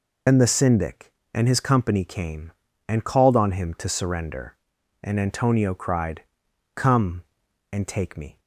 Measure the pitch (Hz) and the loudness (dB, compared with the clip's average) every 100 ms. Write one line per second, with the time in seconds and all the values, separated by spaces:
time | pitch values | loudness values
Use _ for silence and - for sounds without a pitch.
0 | _ _ - 131 120 - 135 113 78 - | _ _ 4 6 4 4 4 4 2 -8
1 | - _ _ 117 117 123 - 135 120 101 | -20 _ _ -2 0 0 2 0 2 -2
2 | 90 - 82 78 80 _ _ _ - 110 | -2 -8 -8 -10 -14 _ _ _ -4 -4
3 | - 135 131 120 104 92 87 82 98 - | 0 4 4 4 0 -2 -6 -6 -8 -6
4 | 90 87 80 65 60 _ _ _ _ _ | -4 -6 -6 -10 -14 _ _ _ _ _
5 | - 104 101 - 120 117 101 92 - 85 | -4 -2 -2 -2 0 2 0 -4 -4 -4
6 | 82 80 _ _ _ _ _ - 135 123 | -4 -8 _ _ _ _ _ -2 2 2
7 | 95 87 _ _ _ _ _ 101 95 104 | 0 -6 _ _ _ _ _ -8 -6 -6
8 | 90 - 71 _ | -8 -10 -16 _